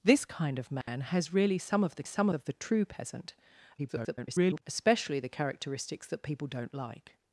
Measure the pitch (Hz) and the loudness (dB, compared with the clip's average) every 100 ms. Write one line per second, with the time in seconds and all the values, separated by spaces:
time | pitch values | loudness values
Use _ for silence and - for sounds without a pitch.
0 | 185 277 - - 151 131 123 135 123 123 | 8 6 4 -2 -2 -2 -4 -6 -4 -6
1 | 131 180 156 190 202 185 - 208 185 - | 0 0 2 2 4 2 0 2 2 -2
2 | - - 202 160 - - - 220 196 - | -6 2 2 2 -4 -8 0 2 2 -4
3 | 123 123 - - _ - - - 139 123 | -10 -10 -14 -20 _ -20 -20 -8 -6 -4
4 | 113 - 123 175 175 151 - - - 233 | -4 -6 -4 2 2 2 -6 0 4 4
5 | - 143 123 - 143 - 147 135 - - | 2 -4 -4 -4 -4 -4 -6 -6 -6 -10
6 | - 151 143 147 143 131 120 139 120 151 | -8 -8 -6 -6 -6 -6 -8 -8 -10 -12
7 | - _ _ | -18 _ _